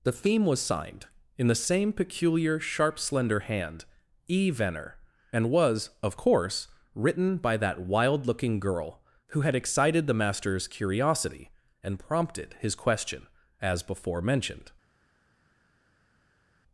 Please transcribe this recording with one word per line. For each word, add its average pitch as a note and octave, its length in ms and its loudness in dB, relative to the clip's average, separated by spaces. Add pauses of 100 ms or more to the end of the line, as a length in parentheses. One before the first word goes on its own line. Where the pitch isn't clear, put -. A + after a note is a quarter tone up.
The B2 80 2
theme G#3 360 2
was C#3 120 2
signed, - 460 -6 (320)
in B2 100 2
the A#2 60 6
same G3 400 0
peculiar, E3 640 0
sharp, D#3 380 0
slender A#2 440 0
hand, E2 440 -6 (420)
E. F#3+ 220 2
Venner, F#2+ 480 -4 (340)
and A#2 200 2
was, C3+ 400 2 (100)
of G2+ 160 -4
course, G#2+ 520 2 (280)
written F3+ 400 2
by A#2 220 0
that F#2 240 0
wild A#2+ 440 2
looking A2+ 360 0
girl F2 420 -4 (280)
who D3+ 100 0
had C#3 140 2
excited D3 520 2
the B2+ 60 2
master's G2+ 560 -2
curiosity G2+ 800 -2 (340)
and F#2+ 160 -6
prompted E3 600 -4
his - 160 -4
question, - 520 -2 (320)
as F2+ 240 -2
before E2+ 380 -4
mentioned. A#2+ 500 -2 (2000)